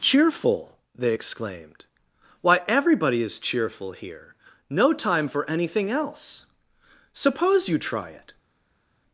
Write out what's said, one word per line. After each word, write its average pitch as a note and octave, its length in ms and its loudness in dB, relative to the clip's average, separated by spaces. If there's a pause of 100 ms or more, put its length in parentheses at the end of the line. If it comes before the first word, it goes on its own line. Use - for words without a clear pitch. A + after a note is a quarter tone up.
"Cheerful!" D3+ 760 2 (160)
they A#2+ 180 0
exclaimed, F#2+ 720 -6 (560)
"why, F3 280 4
everybody G3+ 540 2
is G#2+ 160 -4
cheerful G#2+ 540 -4
here, D#2+ 420 -16 (360)
no A#3 240 4
time E3 340 0
for C#3+ 220 -2
anything F3 400 -2
else! - 560 -6 (680)
Suppose F4 560 2
you D#3+ 100 0
try F#2 340 -4
it!" - 200 -20 (800)